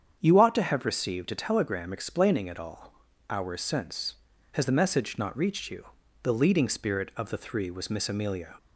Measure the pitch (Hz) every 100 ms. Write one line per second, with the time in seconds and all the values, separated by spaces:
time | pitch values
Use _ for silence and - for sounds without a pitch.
0 | _ _ 156 190 226 226 185 139 117 -
1 | - 90 85 107 - 220 143 92 87 95
2 | - 170 196 143 90 85 82 - - _
3 | _ _ - 104 92 90 - 147 87 -
4 | - - _ _ _ - 131 135 180 143
5 | 107 - 101 - 196 - - 92 - -
6 | _ _ 131 113 156 185 120 - 107 98
7 | 95 - 107 104 - 113 92 92 - 107
8 | - 101 104 92 85 - _